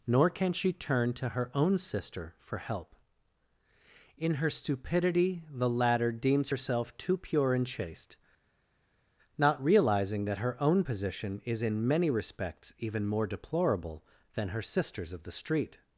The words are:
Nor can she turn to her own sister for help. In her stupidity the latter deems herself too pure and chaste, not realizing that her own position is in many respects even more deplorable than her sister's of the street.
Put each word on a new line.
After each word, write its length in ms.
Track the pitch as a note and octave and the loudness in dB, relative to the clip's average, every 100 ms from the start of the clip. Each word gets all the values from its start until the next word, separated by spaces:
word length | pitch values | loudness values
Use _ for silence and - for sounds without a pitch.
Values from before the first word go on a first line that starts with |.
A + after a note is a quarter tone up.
| - | 4
Nor 220 | B2 F3 | 4 4
can 240 | - F#3 | 2 -2
she 200 | F3 F#3 | 0 -2
turn 400 | F3+ - C3 A#2+ | -2 -2 2 2
to 160 | A#2+ B2 | 0 -4
her 220 | B2 A#2+ | -2 -2
own 240 | C#3 E3+ F#3+ | 0 2 2
sister 580 | - G2+ - F#2 E2+ _ | 0 -6 -6 -10 -10 _
for 180 | - G#2 | -10 -8
help. 380 | - G2+ E2 - _ _ _ _ _ _ _ _ - - - _ | -4 -6 -6 -20 _ _ _ _ _ _ _ _ -20 -20 -20 _
In 180 | E3 | -2
her 140 | C#3+ D#3 | 2 0
stupidity 920 | - - C3+ - F3 F3+ F3 F#3 F3+ D#3 | -2 -2 -4 0 2 2 4 2 0 -10
the 200 | C3+ B2 | 0 0
latter 420 | A#2+ A#2+ A#2+ A#2 | 4 4 4 2
deems 380 | A2+ C3+ C#3 C#3 | 2 4 4 2
herself 500 | C3 - A#2+ A#2 - | -2 0 -2 -2 -6
too 200 | - F#3 | -2 -2
pure 380 | - D#3 C3+ | 0 2 4
and 120 | B2+ B2+ | 2 0
chaste, 500 | - F2 D#2 - - _ _ _ _ _ _ _ _ _ _ _ - | -4 -8 -8 -16 -18 _ _ _ _ _ _ _ _ _ _ _ 0
not 240 | C#3+ D3+ | 0 2
realizing 640 | C3+ G#3 C3 G2+ G2 G#2 | 4 4 6 2 2 -2
that 140 | G2+ G2 | -2 -2
her 220 | B2 B2 | -4 0
own 220 | C#3+ F#3+ | 2 4
position 580 | E3+ G#2 G2 - G#2 G2+ | 2 -2 -2 -4 -6 -6
is 180 | - A2+ | -4 -2
in 240 | A2+ G#2+ A#2 | 0 0 0
many 240 | D#3 E3+ | 2 2
respects 640 | A#2 - - F#2 - - - | 0 -4 -6 -8 -8 -18 -8
even 280 | A2 G#2+ G#2 | -6 -2 -2
more 200 | G#2+ G#2 | 0 -2
deplorable 760 | G2+ - D#3+ F3 G2 D#2+ D#2 _ _ _ | -4 -4 0 0 0 -4 -12 _ _ _
than 140 | - G2 | -6 -4
her 120 | G#2+ | -6
sister's 520 | - - - - D#2+ | -2 -2 -2 -6 -8
of 100 | F2 | -10
the 80 | F2+ | -10
street. 480 | - - D#3 A#2 - _ | -10 -2 -2 -2 -8 _